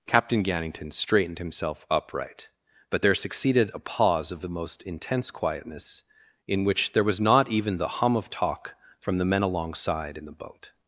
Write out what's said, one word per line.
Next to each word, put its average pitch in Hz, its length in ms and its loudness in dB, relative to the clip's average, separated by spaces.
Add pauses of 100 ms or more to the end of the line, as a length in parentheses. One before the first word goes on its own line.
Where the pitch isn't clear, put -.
"Captain 117 360 4
Gannington 82 480 -4
straightened 87 480 0
himself 82 500 -4
upright, - 600 -4 (400)
but - 140 0
there 98 140 6
succeeded 120 580 2
a - 60 -10
pause 85 520 0
of 85 100 -8
the 90 80 -6
most 85 340 -6
intense 110 480 -4
quietness, 78 720 -6 (440)
in 98 180 0
which - 280 0
there 110 100 4
was 104 180 2
not 123 280 6
even 107 280 0
the 82 100 -2
hum 120 300 2
of 104 140 -6
talk - 440 -4 (240)
from 92 180 -2
the 90 80 0
men 95 180 2
alongside 80 760 -4
in 76 80 -14
the 73 60 -14
boat. - 400 -18 (160)